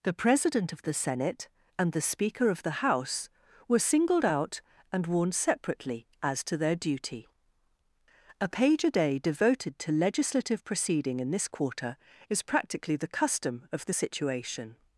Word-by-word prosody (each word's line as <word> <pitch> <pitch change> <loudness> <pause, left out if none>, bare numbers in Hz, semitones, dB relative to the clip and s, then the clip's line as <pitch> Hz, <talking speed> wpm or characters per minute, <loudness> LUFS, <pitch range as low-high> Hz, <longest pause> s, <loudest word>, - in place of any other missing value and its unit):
The 185 - 0
president 240 - +3
of 165 - -12
the 155 -2 -3
senate 130 -2 -2 0.3
and 180 -3 +1
the 160 - -1
speaker 215 +8 +2
of 180 -5 -2
the 165 -3 -3
house 130 +1 +1 0.4
were 240 -2 +5
singled 335 +8 +4
out - - 0 0.3
and 185 -2 -1
warned 175 +1 +1
separately 120 -9 -1 0.2
as 135 -2 0
to 170 - -2
their 160 +1 +2
duty. 135 -8 -5 1.1
A 200 - 0
page 290 - +4
a 335 - +5
day 155 - +2
devoted 165 - +1
to 160 - -5
legislative 220 - +1
proceeding 150 -10 0
in 130 +1 -3
this 190 +4 0
quarter 130 -4 -5 0.3
is 210 - +2
practically 265 - -1
the 160 +2 -5
custom 155 - -1
of 160 - -5
the 190 - -3
situation. 125 -9 -3
170 Hz, 155 wpm, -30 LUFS, 140-215 Hz, 1.1 s, were